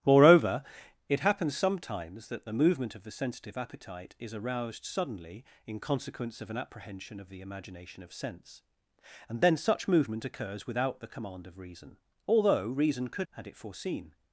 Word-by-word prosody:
Moreover 140 -1 +9 0.5
it 140 0 +2
happens 190 -8 +1
sometimes 110 - -3
that - - -8
the 110 - -9
movement 135 -3 +2
of 105 - -16
the 110 - -13
sensitive 130 0 -7
appetite 95 -7 -10
is 115 -2 -11
aroused 120 +1 -5
suddenly 110 - -6 0.2
in 110 -1 -8
consequence 120 -4 -5
of - - -11
an 110 - -6
apprehension 100 -4 -10
of 100 - -15
the 95 -1 -15
imagination 95 -2 -13
of 85 -1 -17
sense. - - -10 0.6
And 115 +1 -7
then 175 -3 +6
such 220 +5 0
movement 135 -11 +2
occurs 105 -5 -8
without 125 +2 -2
the 115 - -12
command 100 -7 -11
of 95 0 -17
reason: 90 -2 -16 0.3
although 210 - +4
reason 130 0 0
could - - -5
had - - -14
it - - -15
foreseen. 75 - -8
115 Hz, 170 wpm, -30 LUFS, 100-140 Hz, 0.6 s, Moreover